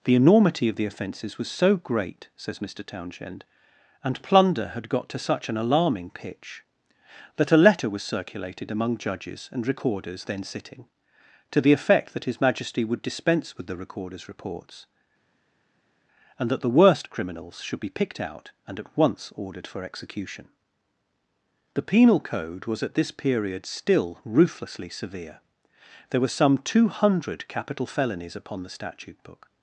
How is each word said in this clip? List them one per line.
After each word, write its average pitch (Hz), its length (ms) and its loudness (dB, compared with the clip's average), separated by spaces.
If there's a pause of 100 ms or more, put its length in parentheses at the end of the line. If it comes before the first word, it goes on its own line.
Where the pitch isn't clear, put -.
The 127 120 4
enormity 165 520 6
of 107 100 -2
the 107 100 -2
offences 98 500 -8
was 117 120 -8
so 196 260 2
great, 113 600 -4
says - 260 -10
Mister - 200 -10
Townshend, 87 640 -12 (580)
and 131 200 -4
"plunder 180 460 4
had 113 200 -10
got - 200 -2
to 127 100 -8
such - 280 -4
an 113 100 -4
alarming 117 520 0
pitch," - 540 -16 (720)
that 151 160 0
a 165 60 8
letter 170 300 6
was 101 140 -4
circulated 95 720 -8
among 113 260 -2
judges 92 540 -8
and 117 160 -6
recorders 101 560 -6
then 98 180 -8
sitting, - 460 -14 (640)
to 147 100 2
the 135 100 6
effect - 420 4
that - 100 -8
His - 180 -4
Majesty 127 420 0
would 113 200 -4
dispense 156 540 -2
with 90 100 -10
the 90 100 -8
recorders' 92 500 -12
reports, - 600 -12 (1500)
and 123 100 -4
that 127 140 -2
the 123 80 0
worst 160 400 6
criminals 87 500 -8
should - 200 -8
be 101 100 -6
picked - 300 -4
out 76 320 -10 (160)
and 98 100 -10
at - 180 -12
once 147 400 0
ordered 92 300 -10
for 95 160 -10
execution. - 680 -12 (1300)
The 135 80 -2
penal 220 380 6
code 90 460 -6
was 113 180 -4
at - 100 -6
this 156 160 0
period 104 560 -2
still 104 580 0
ruthlessly 113 680 0
severe. 87 500 -12 (680)
There 127 100 0
were 127 80 0
some 139 280 4
two 220 320 2
hundred 180 600 0
capital 123 400 -6
felonies 92 480 -4
upon 101 260 -12
the 90 80 -12
statute - 540 -14
book. - 260 -20 (120)